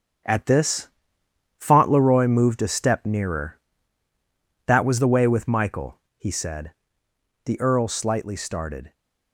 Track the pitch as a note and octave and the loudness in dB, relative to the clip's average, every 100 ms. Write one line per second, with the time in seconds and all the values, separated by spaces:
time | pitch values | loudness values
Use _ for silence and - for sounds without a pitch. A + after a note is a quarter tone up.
0 | _ _ - A2 - C3+ D#3 - - _ | _ _ -2 -2 2 2 2 -4 -10 _
1 | _ _ _ _ _ _ - D3+ - C#3+ | _ _ _ _ _ _ 4 4 6 4
2 | C3 B2+ B2 A#2+ A#2+ A2+ G#2+ - C3 A2+ | 4 4 4 4 2 0 -4 -2 -2 -2
3 | - G#2+ F#2+ D#2+ D2 - _ _ _ _ | -2 -4 -2 -4 -6 -12 _ _ _ _
4 | _ _ _ _ _ _ - B2 B2 A#2+ | _ _ _ _ _ _ 0 2 2 0
5 | C3 B2 B2 A#2 - A2+ G#2 - C2 - | 2 2 2 0 -2 -2 -2 -6 -12 -14
6 | _ _ G#2 - F2 D#2 D#2 _ _ _ | _ _ -8 -6 -8 -10 -12 _ _ _
7 | _ _ _ _ - A2+ B2+ B2+ A#2 - | _ _ _ _ -8 -4 0 0 -2 -4
8 | A2 A2 - G2 - F2 D#2+ C#2 C#2+ _ | -4 -4 -6 -10 -8 -8 -8 -10 -14 _
9 | _ _ _ | _ _ _